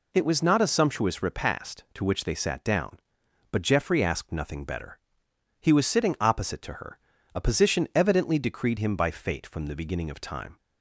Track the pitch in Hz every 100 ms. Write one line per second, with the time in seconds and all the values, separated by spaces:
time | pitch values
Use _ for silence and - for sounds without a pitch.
0 | _ 185 160 156 165 214 208 - 151 -
1 | 107 - 92 - 131 - - - _ -
2 | 98 98 - 80 90 65 - 101 57 -
3 | _ _ _ _ _ 107 87 139 - 170
4 | 90 80 - 80 76 73 69 64 - -
5 | _ _ _ _ _ _ - 147 135 226
6 | 220 - 110 113 101 76 - - - -
7 | _ _ _ - - 110 202 - - 151
8 | 185 185 151 156 123 - 120 110 107 95
9 | 85 - - 76 - 85 73 73 80 87
10 | 80 69 - 73 50 - _ _